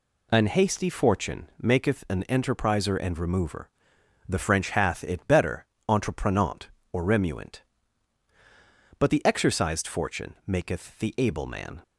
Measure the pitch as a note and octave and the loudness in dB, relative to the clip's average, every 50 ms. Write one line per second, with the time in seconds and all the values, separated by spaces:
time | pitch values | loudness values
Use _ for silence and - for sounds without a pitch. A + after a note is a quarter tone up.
0 | _ _ _ _ _ _ A2+ A2+ G#2+ G2+ - F#3+ F#3+ F#3 - - F#3 F3+ - - | _ _ _ _ _ _ 2 4 4 4 4 2 2 2 2 -2 -2 -4 0 4
1 | - A#2+ G2 - - - D2 - - - _ - - A2 B2 C3+ - C#3+ C3 - | 4 4 4 4 -2 -8 -8 -10 -12 -16 _ -4 2 2 2 4 4 0 -2 -2
2 | - - G2 F#2 F#2 - B2+ C3 B2+ - A#2+ - - A2 G#2+ G#2 F#2 G2+ F#2+ - | -4 -4 -2 -2 0 0 0 0 0 -2 -4 0 0 0 2 2 0 0 -2 0
3 | - F#2 F2 D#2+ F2 E2+ F2 F#2+ F2 - - - - _ _ _ _ _ _ _ | -2 -4 -4 -2 -2 0 0 0 -2 -2 -6 -12 -14 _ _ _ _ _ _ _
4 | _ _ _ _ _ - F2+ F#2 - - G2+ G2 F2+ - - G#2+ G2+ F2+ E2 - | _ _ _ _ _ -4 -4 -2 2 2 2 2 2 0 0 2 2 2 0 -4
5 | - - F2+ F2 - - C#3+ D#3 - D2 A#1 - - _ _ _ _ - G#2+ G#2 | -6 -6 -6 -6 0 4 4 4 4 2 -6 -8 -12 _ _ _ _ 0 0 0
6 | - - F2+ - - G#2+ F#2 G2+ G2 - - - - - - _ _ _ - F2+ | 0 -4 -6 -2 -2 0 2 2 2 0 -2 -8 -16 -20 -20 _ _ _ -6 -4
7 | E2+ F#2 A2+ G#2+ F#2+ E2 C#2 A1 G1+ G1+ - - _ _ _ _ _ _ _ _ | 0 2 2 2 2 0 -4 -6 -12 -16 -18 -20 _ _ _ _ _ _ _ _
8 | _ _ _ _ _ _ _ _ _ - _ _ _ _ _ _ _ _ - _ | _ _ _ _ _ _ _ _ _ -20 _ _ _ _ _ _ _ _ -2 _
9 | C#3+ C3+ D3+ D3 - - - - - D3 - - F#2+ D#2+ D#2+ - - - - - | 2 2 2 4 2 2 2 4 0 0 2 2 0 0 -2 -4 -6 -6 -6 -6
10 | D#2 B1+ - - G1+ - - _ _ - F#2+ F2+ - - F#2 E2+ - - - - | -6 -6 -6 -10 -12 -12 -14 _ _ -2 -2 -2 -2 -4 -6 -6 -8 -16 -8 -6
11 | A2+ G#2+ - - C3+ A2 D#2+ D#2+ C2+ B1 A#1 G1+ G1+ G1+ - E2 - _ _ | -6 -4 0 0 0 0 0 -2 -6 -6 -8 -10 -10 -12 -14 -16 -18 _ _